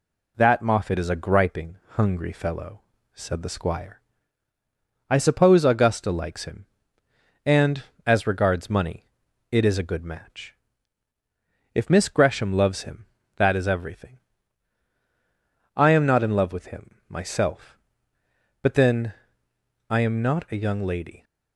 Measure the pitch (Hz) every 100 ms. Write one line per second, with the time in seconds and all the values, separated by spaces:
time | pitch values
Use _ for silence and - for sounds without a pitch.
0 | _ _ _ - 117 120 113 110 - 90
1 | 87 85 92 98 92 - 82 92 _ -
2 | 104 90 85 - 87 82 82 104 _ _
3 | _ - - 85 87 - 92 82 - -
4 | _ _ _ _ _ _ _ _ _ _
5 | _ 135 - - 185 185 143 117 117 -
6 | - 85 82 - - 78 - _ _ _
7 | _ _ _ _ 143 147 143 139 - _
8 | - 113 - 95 101 90 - 101 82 82
9 | _ _ _ _ _ 117 110 98 85 82
10 | 85 80 - - - _ _ _ _ _
11 | _ _ _ _ _ _ _ - - 185
12 | - - 139 - 101 95 98 95 - -
13 | - _ _ _ 98 95 92 90 85 -
14 | - 127 _ _ _ _ _ _ _ _
15 | _ _ _ _ _ _ _ - 151 160
16 | 143 123 113 104 92 90 - 82 - _
17 | _ 85 92 - 92 - - _ _ _
18 | _ _ _ _ _ _ 135 143 127 117
19 | 113 - _ _ _ _ _ _ _ 113
20 | 113 113 120 160 - 107 104 104 95 87
21 | 80 - _ _ _